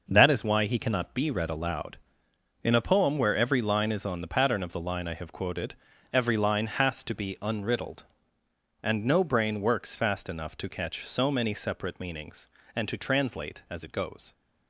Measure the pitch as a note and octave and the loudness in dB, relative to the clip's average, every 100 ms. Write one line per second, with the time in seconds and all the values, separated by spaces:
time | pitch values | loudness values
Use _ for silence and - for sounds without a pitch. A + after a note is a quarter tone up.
0 | - G2 C#3+ C3 G#2+ G#2+ G#2 A#2+ - G2 | 6 8 8 6 2 0 2 0 0 0
1 | E2+ A#2+ D#3 G#2 D#2+ D#2 E2+ D#2 - - | -2 -4 -2 -2 -2 -2 -2 -4 -6 -12
2 | _ _ _ _ _ _ A#2 A#2 - G3 | _ _ _ _ _ _ 2 2 4 4
3 | D#3 D3 G#2+ F2+ B2 C3+ G#2+ G#2 G#2+ G#2 | 4 2 2 2 2 2 2 2 2 -2
4 | G2+ F2 E2+ - C3+ G#2+ F2 F2 F2 F2+ | -2 -4 -2 2 2 0 -2 -4 -4 -4
5 | F2 E2+ F2 - F2+ F2 - - _ _ | -4 -6 -10 -6 -4 -4 -6 -8 _ _
6 | _ C3 A#2+ A2 G#2 G#2 A2 - C3+ - | _ 0 2 2 4 2 0 2 2 2
7 | - G#2+ G2 - G#2 A2 G2+ A#2+ - - | -6 -4 -4 -2 -2 -2 0 -2 -2 -10
8 | - _ _ _ _ _ _ _ G#2+ A2 | -20 _ _ _ _ _ _ _ -2 0
9 | A2+ E3 E3+ B2 G#2+ G#2+ G2+ A2+ - - | 2 2 4 2 2 0 0 0 -4 -2
10 | A2+ G2 - E2 D#2 - F#2+ - E2+ - | 0 0 -4 -6 -8 -8 -8 -6 -6 -6
11 | - - C3+ C3+ A#2 G#2 - F#2 F#2 - | -6 0 0 2 0 -2 -4 -4 -6 -6
12 | F2+ D#2+ D#2 - - _ - - G#2+ A2+ | -8 -8 -10 -16 -20 _ -10 -6 -4 -6
13 | - C3+ C3 F2+ D2+ - _ E2+ D#2+ - | 0 0 0 -4 -8 -12 _ -10 -6 -6
14 | F2 - - _ _ _ | -6 -8 -16 _ _ _